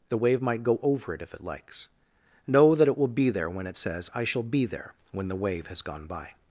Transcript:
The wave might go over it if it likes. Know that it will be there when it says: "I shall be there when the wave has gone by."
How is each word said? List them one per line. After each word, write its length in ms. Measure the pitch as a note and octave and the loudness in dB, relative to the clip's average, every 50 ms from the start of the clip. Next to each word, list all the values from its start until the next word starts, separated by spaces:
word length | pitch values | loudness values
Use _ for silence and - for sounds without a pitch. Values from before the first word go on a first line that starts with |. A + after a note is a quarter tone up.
| _ _ | _ _
The 80 | A#2+ | -2
wave 240 | A2 A#2 A#2+ B2+ B2+ | 0 2 2 2 2
might 220 | C3 B2 A#2 A2+ A#2 | 0 -2 -2 0 2
go 160 | A#2+ A#2 - | 0 0 2
over 320 | - C#3+ C#3 C3 - - E2 | 2 0 0 0 -2 -8 -8
it 80 | D2 | -8
if 120 | E2 - - | -8 -14 -14
it 100 | - - | -12 -10
likes. 440 | F2 D2 C#2+ _ - - - - _ _ _ _ _ _ _ _ _ _ _ _ | -10 -10 -10 _ -18 -18 -18 -18 _ _ _ _ _ _ _ _ _ _ _ _
Know 280 | - C3 C#3 D3+ D#3 D#3+ | 4 6 8 8 8 8
that 120 | D3+ D#3 | 6 6
it 100 | C#3+ B2+ | 4 6
will 100 | C#3+ C#3+ | 2 0
be 220 | B2 A#2 C3+ C3+ B2+ | 0 2 2 2 2
there 200 | G2+ F#2+ D#2+ E2 | 2 0 -2 -2
when 160 | F2+ F#2+ F#2+ | -4 -6 -8
it 100 | F#2 F2+ | -6 -8
says: 340 | - - G2 E2 F2 F2 - - | -6 -4 -4 -4 -4 -8 -8 -6
"I 80 | A#2+ | -4
shall 220 | A#2+ - - B2+ A2+ | -2 -2 -2 -2 -2
be 200 | A#2 B2 C#3+ B2+ | 0 0 0 0
there 300 | G#2 - - - - _ _ _ _ | 0 -2 -10 -12 -14 _ _ _ _
when 180 | - G2 G2 F#2 | -8 -6 -4 -4
the 80 | F#2 | -2
wave 320 | F#2+ G2 G2 F2+ E2+ D#2+ - | -2 -2 -2 -2 -4 -8 -8
has 120 | F2+ - | -10 -8
gone 260 | - - D2+ D2+ D#2 | -8 -8 -10 -10 -10
by." 260 | D#2+ F2+ E2 D2 - - _ _ _ | -10 -10 -10 -10 -14 -20 _ _ _